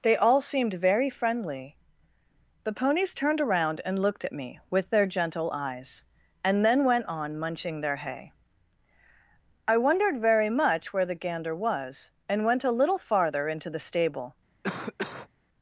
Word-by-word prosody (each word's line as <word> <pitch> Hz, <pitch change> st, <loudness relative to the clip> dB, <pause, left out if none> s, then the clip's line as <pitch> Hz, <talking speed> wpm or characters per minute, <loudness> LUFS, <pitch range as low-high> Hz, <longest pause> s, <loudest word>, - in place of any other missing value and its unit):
They 225 Hz, -1 st, +5 dB
all 245 Hz, +6 st, +6 dB
seemed 260 Hz, -6 st, +3 dB
very 195 Hz, +9 st, +2 dB
friendly. 165 Hz, -, -4 dB, 0.9 s
The 215 Hz, -, -3 dB
ponies 290 Hz, -, +2 dB
turned 300 Hz, +2 st, 0 dB
around 175 Hz, -, +1 dB
and 190 Hz, +1 st, -2 dB
looked 205 Hz, +1 st, -1 dB
at -, -, -4 dB
me 130 Hz, -3 st, -10 dB
with 190 Hz, 0 st, 0 dB
their 210 Hz, -2 st, +4 dB
gentle 170 Hz, -3 st, -2 dB
eyes, 130 Hz, -, -2 dB, 0.4 s
and 200 Hz, +3 st, +3 dB
then 255 Hz, +5 st, +5 dB
went 240 Hz, -2 st, +3 dB
on 155 Hz, -2 st, -6 dB
munching 165 Hz, 0 st, -5 dB
their 145 Hz, -1 st, -1 dB
hay. 145 Hz, -1 st, -10 dB, 1.4 s
I 225 Hz, +1 st, +5 dB
wondered 315 Hz, -, +3 dB
very 220 Hz, -2 st, +4 dB
much 215 Hz, -, +1 dB
where 190 Hz, -2 st, +1 dB
the 180 Hz, -, -4 dB
gander 165 Hz, -2 st, -5 dB
was, 140 Hz, -, -2 dB, 0.2 s
and 205 Hz, +2 st, 0 dB
went 245 Hz, +3 st, +2 dB
a 255 Hz, -, +2 dB
little 275 Hz, +11 st, +3 dB
farther 165 Hz, -, 0 dB
into 155 Hz, +1 st, -5 dB
the 160 Hz, -, -6 dB
stable. 160 Hz, -6 st, 0 dB
190 Hz, 155 wpm, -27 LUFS, 160-235 Hz, 1.4 s, all